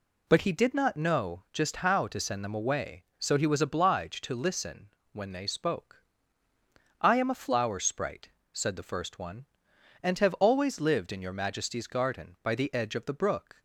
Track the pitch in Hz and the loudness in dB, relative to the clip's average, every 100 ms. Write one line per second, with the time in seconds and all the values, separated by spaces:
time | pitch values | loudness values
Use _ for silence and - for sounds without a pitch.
0 | _ _ _ 165 196 165 247 285 277 151 | _ _ _ 4 4 2 2 2 0 0
1 | 165 156 95 87 _ - 156 - 180 190 | 0 0 0 -8 _ -2 -2 0 0 2
2 | 117 104 - 101 101 107 117 143 113 90 | 0 -6 -6 -6 -6 -4 -2 -2 -4 -12
3 | _ _ - 143 156 147 151 156 190 127 | _ _ 0 2 4 2 2 4 4 4
4 | 82 - - 120 165 - 85 - 101 _ | -2 -10 -6 -2 -2 -4 -8 -10 -20 _
5 | _ 107 98 92 101 - 170 165 _ - | _ -10 -8 -6 -8 -4 -4 -4 _ -20
6 | _ _ _ _ _ _ _ _ _ _ | _ _ _ _ _ _ _ _ _ _
7 | 175 240 254 254 - 120 120 95 - - | 4 4 2 -2 0 2 2 0 -4 -2
8 | 78 - - _ _ - 110 90 - 92 | -6 -6 -20 _ _ -4 -4 -4 -6 -6
9 | 85 - 87 104 139 _ _ _ - - | -6 -8 -10 -10 -16 _ _ _ -20 -4
10 | 180 180 202 - 208 269 285 - 151 135 | -2 2 2 6 4 6 2 0 2 2
11 | 87 98 92 95 98 107 - 120 - 127 | 0 -6 -6 -4 -4 -4 -6 -6 -4 -2
12 | 131 123 82 - 110 117 139 123 110 117 | -2 -4 -14 -8 -4 -2 0 -2 -2 -4
13 | - 139 202 165 _ - | -6 -2 0 0 _ -20